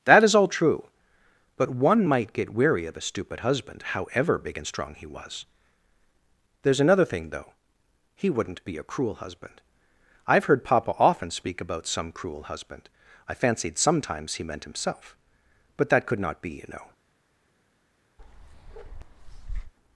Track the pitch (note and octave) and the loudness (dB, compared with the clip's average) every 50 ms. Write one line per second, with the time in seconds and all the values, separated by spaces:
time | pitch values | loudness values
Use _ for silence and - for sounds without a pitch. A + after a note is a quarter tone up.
0 | _ B2+ D3 G#3 A3 A3 A2+ G#2+ G2 F2+ - - E3 D3 F#2+ - - _ _ _ | _ 10 10 10 10 8 6 6 4 4 2 2 2 2 2 0 -4 _ _ _
1 | _ _ _ _ _ _ _ _ _ _ _ - C3 - C3+ B2 C3 D#3+ G#3 A#3 | _ _ _ _ _ _ _ _ _ _ _ -2 -2 -2 0 2 4 4 6 4
2 | G3 D#3 C#3 B2 A2 - _ - G2 F#2 G2+ A2 C3 D#3+ C3 F2+ E2 D#2+ D#2 - | 4 4 2 2 0 -2 _ -6 -6 -4 0 2 2 2 2 0 -2 -6 -10 -10
3 | - - - G2+ F2 _ E2 D#2 F#2 A#2 C#3+ B2+ - - - - - - - G2+ | -12 -8 -6 -8 -8 _ -10 -4 0 0 0 0 -4 -12 -18 -14 -10 -8 -6 -6
4 | F2+ - - A#2 C#3+ F3 A2+ D#2 - D#2 C#2+ D2 D2+ - - - D2+ C#2 D2+ - | -6 -2 -2 0 0 0 0 -2 -4 -10 -10 -10 -12 -10 -8 -8 -10 -10 -12 -18
5 | - D2+ C#2 C2+ - - - - - _ _ _ _ _ _ _ _ _ _ _ | -16 -16 -16 -16 -14 -14 -14 -14 -14 _ _ _ _ _ _ _ _ _ _ _
6 | _ _ _ _ _ _ _ _ _ _ _ _ _ C#3 C3+ C3 C#3 D#3+ G3 F#3+ | _ _ _ _ _ _ _ _ _ _ _ _ _ 2 4 4 4 4 6 4
7 | E3 - - F2 D#2+ D2+ D#2 C#2 - - _ _ _ _ _ _ _ _ _ _ | 4 0 0 -8 -8 -8 -12 -12 -12 -14 _ _ _ _ _ _ _ _ _ _
8 | _ _ _ _ - G3 D3+ A2+ F#2 E2 F2+ - _ G2+ E2+ D2+ C#2+ - - - | _ _ _ _ -2 0 0 0 -2 -4 -8 -12 _ -10 -10 -10 -10 -8 -4 -4
9 | C3+ G#2+ F#2 - - F#2 F2+ _ - - _ - _ _ _ _ _ _ _ _ | -4 -4 -4 -8 -12 -16 -14 _ -20 -20 _ -20 _ _ _ _ _ _ _ _
10 | _ _ _ _ _ - C3+ - - - D3+ B2 - - B2+ A2+ - - - - | _ _ _ _ _ 2 2 4 6 4 2 2 4 2 2 2 4 0 0 4
11 | A#2+ E3 F3 - - E2+ - - _ G2 F2 - G2 F2 F2+ E2 - - - F#2+ | 4 4 4 2 -6 -10 -10 -8 _ -8 -8 -8 -8 -8 -8 -8 -6 -6 -6 -6
12 | E2 E2 - - - F2 D2+ D2+ D2+ - D#2+ D2+ - _ C#2+ C#2+ _ - _ _ | -6 -8 -10 -10 -10 -10 -10 -10 -10 -12 -12 -12 -12 _ -18 -20 _ -20 _ _
13 | _ _ - _ _ - - - - B2 A2 - - E2+ D#2+ - - D#3 E3+ D#3 | _ _ -20 _ _ -12 -4 -2 0 0 0 -2 -6 -8 -4 0 0 2 2 0
14 | - - D#2+ D2+ D#2 D#2 - - F2 D#2 D2+ D2 - D2+ - - - F#3+ - - | -2 -4 -8 -10 -8 -10 -10 -8 -8 -8 -10 -12 -12 -14 -12 -6 -6 -6 -6 -8
15 | - - _ _ _ _ _ _ _ _ _ _ _ _ _ - C#3+ - C#3 B2 | -16 -20 _ _ _ _ _ _ _ _ _ _ _ _ _ -4 2 2 2 2
16 | - - B2 G2+ F#2+ D#2+ D2+ _ - F2 D2 C2+ - - - - - - _ _ | 2 0 -4 -2 -2 -6 -6 _ -10 -12 -12 -12 -14 -16 -16 -18 -18 -20 _ _
17 | _ _ _ _ _ _ _ _ _ _ _ _ _ _ _ _ _ _ _ _ | _ _ _ _ _ _ _ _ _ _ _ _ _ _ _ _ _ _ _ _
18 | _ _ _ _ - - - - - - - - - - - - - - - - | _ _ _ _ -20 -20 -20 -20 -20 -20 -20 -20 -20 -18 -18 -18 -16 -16 -16 -16
19 | - - - - - - - - - - - - - - _ _ _ _ _ | -16 -18 -20 -20 -18 -18 -16 -14 -8 -4 -4 -4 -4 -6 _ _ _ _ _